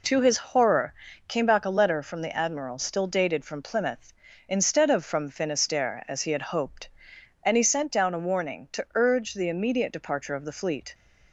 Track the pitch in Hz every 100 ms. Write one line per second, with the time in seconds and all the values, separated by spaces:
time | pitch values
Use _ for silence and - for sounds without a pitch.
0 | - 269 247 233 - 254 226 151 120 -
1 | - - - 233 233 208 196 190 202 156
2 | 139 170 160 - 165 151 131 127 - 196
3 | 190 190 180 156 - 147 - 226 156 117
4 | - _ - - - 196 - 294 302 220
5 | - 160 147 - 156 147 - 151 127 110
6 | - 135 160 147 - 170 139 - - -
7 | - - - _ - 233 233 285 294 208
8 | 185 170 175 185 156 87 131 - - 220
9 | 247 254 214 196 175 170 226 240 190 165
10 | - 143 - 139 147 - 190 139 - -
11 | _ _ _